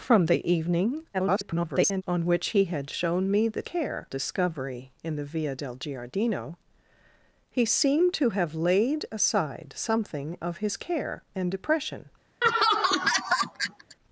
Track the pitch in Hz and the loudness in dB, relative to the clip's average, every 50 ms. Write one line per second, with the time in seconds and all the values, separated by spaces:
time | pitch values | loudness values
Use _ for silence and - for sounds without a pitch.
0 | - - 247 196 170 156 - - - - 175 165 160 170 175 170 190 233 277 320 | 4 6 4 6 6 4 2 2 2 0 0 2 2 0 0 2 2 0 -2 -4
1 | 320 _ - 190 185 196 - 208 - - 170 165 170 156 147 151 - - 196 190 | -8 _ -4 -2 0 2 0 0 -2 -4 -2 -2 -2 0 2 2 2 2 0 -2
2 | - - 175 175 165 175 175 170 - - - 202 196 165 180 147 139 139 - - | -2 -2 -2 0 2 2 0 0 0 0 2 2 2 2 -2 -4 -4 -6 -6 -4
3 | - 170 170 185 190 196 196 208 226 226 220 - - - - 349 285 160 110 82 | -2 0 0 0 0 2 2 2 2 0 -2 -4 -8 -4 -4 -2 -2 -2 -4 -6
4 | - _ 131 135 - - - - 180 180 160 147 135 135 127 123 131 131 _ _ | -6 _ -6 -6 -6 -4 -2 0 0 0 0 -4 -6 -6 -6 -8 -12 -14 _ _
5 | - 165 156 147 147 143 156 160 156 147 135 131 147 131 123 131 - 151 139 127 | -6 -4 -4 -4 -4 -4 -2 -2 -2 -2 -2 -4 -6 -8 -8 -6 -6 -6 -6 -6
6 | 120 123 - 190 226 240 196 127 113 135 165 _ _ _ _ _ _ _ _ _ | -8 -4 -2 0 0 0 0 -2 -4 -8 -10 _ _ _ _ _ _ _ _ _
7 | _ _ _ _ _ _ _ _ _ _ _ 262 233 214 - - - 269 277 311 | _ _ _ _ _ _ _ _ _ _ _ 0 2 2 2 2 4 4 4 6
8 | 359 359 359 - 294 233 185 202 175 151 156 156 165 175 185 196 220 262 302 302 | 4 4 4 2 0 2 2 2 0 0 0 0 2 4 4 4 4 2 0 -2
9 | 302 - 220 214 - - - 202 160 143 123 - - 135 - - - - 220 226 | -4 -6 -4 -2 -2 2 2 0 0 0 -4 -10 -12 -12 -10 -8 -2 0 0 0
10 | 214 - - 143 139 151 170 - - 175 170 - 208 208 - - - - 349 285 | 0 -2 -6 -6 -6 -6 -6 -4 -6 -6 -4 -2 -4 -4 -4 -6 -4 -4 -2 -2
11 | 165 110 80 - _ _ _ 196 185 180 190 190 - - 311 311 - - 143 107 | -2 -4 -6 -8 _ _ _ -2 -2 -2 -2 -2 0 0 0 0 0 -6 -10 -10
12 | - - _ _ _ _ _ _ 480 480 480 480 453 - - - - 392 392 - | -14 -18 _ _ _ _ _ _ 0 2 4 4 2 2 2 2 2 2 2 2
13 | - - - - - - - - 285 - - - - - - _ - _ - _ | 2 0 0 0 0 0 0 0 0 -4 -4 -8 -8 -8 -8 _ -20 _ -20 _
14 | _ _ | _ _